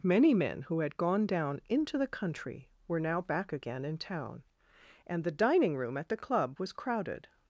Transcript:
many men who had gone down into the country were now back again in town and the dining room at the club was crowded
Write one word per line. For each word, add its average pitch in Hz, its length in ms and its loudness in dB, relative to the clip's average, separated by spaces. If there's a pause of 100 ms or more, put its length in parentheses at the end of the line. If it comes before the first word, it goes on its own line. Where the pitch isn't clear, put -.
many 226 300 6
men 139 300 2
who 165 160 -2
had 151 180 -2
gone 190 300 2
down 156 420 0
into 294 300 0
the 269 80 2
country 135 640 -6 (160)
were 170 120 0
now 165 220 0
back 175 320 -2
again 131 320 -6
in 156 140 -6
town 131 420 -8 (640)
and 170 200 -4
the 160 120 -2
dining 240 380 4
room 127 220 -2
at 143 100 -6
the 226 80 -2
club 151 420 -2
was 185 160 -6
crowded 214 540 -6 (220)